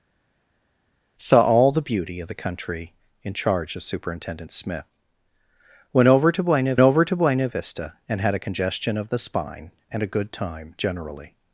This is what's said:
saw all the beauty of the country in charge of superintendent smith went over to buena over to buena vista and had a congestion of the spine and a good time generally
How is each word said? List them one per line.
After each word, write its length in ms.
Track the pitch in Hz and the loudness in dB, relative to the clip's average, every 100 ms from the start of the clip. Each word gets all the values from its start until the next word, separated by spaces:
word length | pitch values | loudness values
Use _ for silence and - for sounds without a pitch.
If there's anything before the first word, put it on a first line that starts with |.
| _ _ _ _ _ _ _ _ _ _ _ _ | _ _ _ _ _ _ _ _ _ _ _ _
saw 240 | - 123 | 4 4
all 300 | 110 117 135 | 6 4 4
the 100 | 147 | 2
beauty 380 | 143 107 82 87 | -2 -4 -4 -8
of 80 | 85 | -10
the 80 | 90 | -8
country 580 | 98 87 - 85 85 _ _ _ | -6 -6 -8 -8 -10 _ _ _
in 100 | 101 | -8
charge 420 | 95 110 92 80 87 | -2 0 0 -2 -8
of 60 | |
superintendent 720 | - 92 - 85 - 82 82 | -6 -6 -6 -8 -10 -10 -8
smith 400 | - - 82 - _ _ _ _ _ _ _ _ _ _ | -6 -6 -8 -10 _ _ _ _ _ _ _ _ _ _
went 160 | 131 123 | 6 8
over 240 | 135 160 | 8 6
to 120 | 165 | 2
buena 320 | 175 147 131 123 | 0 2 2 6
over 240 | 131 147 | 6 6
to 120 | 165 175 | 2 2
buena 320 | 165 131 131 | 2 2 -2
vista 460 | 90 - - 80 _ - | -2 -6 -6 -10 _ -6
and 120 | 101 | -2
had 140 | 104 | 0
a 60 | 98 | 0
congestion 560 | - 95 92 - - 107 | -4 -2 -2 -2 -4 -4
of 140 | 104 | -2
the 80 | 123 | -2
spine 540 | - 98 73 78 82 _ _ | -2 -4 -6 -12 -16 _ _
and 120 | 110 | -6
a 40 | 101 | -2
good 260 | 107 104 | -2 -4
time 440 | - 92 80 78 - | -6 -8 -8 -14 -4
generally 560 | 101 87 76 73 73 _ _ | -4 -4 -8 -12 -16 _ _